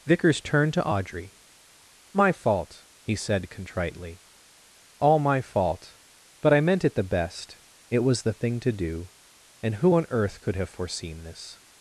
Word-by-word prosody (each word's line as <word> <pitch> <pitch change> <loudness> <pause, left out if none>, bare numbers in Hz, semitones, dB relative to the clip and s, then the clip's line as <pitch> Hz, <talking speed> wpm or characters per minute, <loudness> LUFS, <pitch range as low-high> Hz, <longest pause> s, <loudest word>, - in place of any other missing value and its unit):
Vickers 170 -1 +4
turned 150 +1 +2
to 180 - 0
Audrey. 95 -1 -4 0.7
"My 200 -1 +6
fault!" 110 - -2 0.2
he 110 - -2
said 100 -3 -2
contritely. 90 -2 -8 0.8
"All 150 +2 +6
my 140 -2 +2
fault! 115 - -3 0.4
But 150 -1 +6
I 145 - +7
meant 180 +3 +2
it 150 - +2
the 115 - +1
best 90 -2 -4 0.3
it 120 - +2
was 125 -2 +2
the 110 - 0
thing 120 +2 -3
to 125 - +1
do 85 -4 -7 0.5
and 110 -1 -2
who 175 +8 +5
on 165 -1 +4
earth 110 -6 -2
could 105 - -4
have 95 -2 -4
foreseen 85 -2 -8
this. 80 0 -14
110 Hz, 165 wpm, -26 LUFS, 90-145 Hz, 0.8 s, I